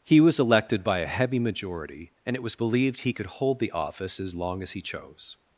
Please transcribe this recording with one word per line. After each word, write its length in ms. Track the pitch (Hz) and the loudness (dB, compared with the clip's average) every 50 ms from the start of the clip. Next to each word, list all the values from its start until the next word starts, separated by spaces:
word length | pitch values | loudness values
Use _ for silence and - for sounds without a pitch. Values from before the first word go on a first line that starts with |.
| _ | _
He 160 | - 160 151 | 8 8 8
was 200 | 156 170 - - | 8 8 6 4
elected 440 | 131 113 117 110 - - 120 101 90 | 4 6 4 4 4 2 -2 0 0
by 160 | 107 95 90 | 0 0 0
a 60 | 82 | -2
heavy 320 | 69 - 95 127 123 131 | -4 -2 -2 -2 0 0
majority, 720 | 123 120 113 95 - 101 95 87 82 76 71 69 73 85 - _ _ _ | 0 0 -2 -2 -4 -6 -6 -8 -8 -8 -10 -12 -16 -16 -18 _ _ _
and 100 | - 123 | -6 -6
it 80 | 127 113 | -6 -6
was 120 | 113 - | -8 -4
believed 480 | _ 117 113 113 123 131 135 127 - | _ -2 0 2 2 0 0 -2 -2
he 120 | - 127 117 | -4 -4 -4
could 140 | - 101 | -4 -8
hold 320 | 87 - - 139 135 135 131 | -10 -6 -2 -2 -2 0 0
the 120 | 117 - | -2 -4
office 480 | - 82 78 76 - - 95 92 - - | -2 -4 -6 -6 -6 -8 -8 -8 -6 -6
as 160 | 95 92 85 | -8 -8 -6
long 280 | 87 87 90 90 95 95 | -6 -4 -4 -4 -6 -8
as 80 | 90 | -8
he 100 | - 98 | -10 -10
chose. 580 | 87 - - 76 69 67 - - - - - _ _ _ _ | -10 -10 -12 -12 -14 -16 -18 -16 -14 -14 -16 _ _ _ _